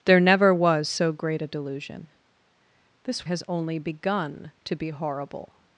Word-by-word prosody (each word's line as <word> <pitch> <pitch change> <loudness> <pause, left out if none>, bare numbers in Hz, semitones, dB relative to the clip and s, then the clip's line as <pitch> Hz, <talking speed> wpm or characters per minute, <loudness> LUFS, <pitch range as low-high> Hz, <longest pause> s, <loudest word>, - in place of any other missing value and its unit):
There 185 -1 +9
never 190 +2 +7
was 165 -4 +3
so 165 -2 +1
great 160 0 -4
a - - -6
delusion. 140 -1 -9 1.0
This 250 -10 -6
has 170 0 -4
only 165 -2 -4
begun 160 -1 -5
to 180 - -3
be 160 0 -7
horrible. 140 -2 -8
160 Hz, 145 wpm, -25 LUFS, 150-180 Hz, 1.0 s, There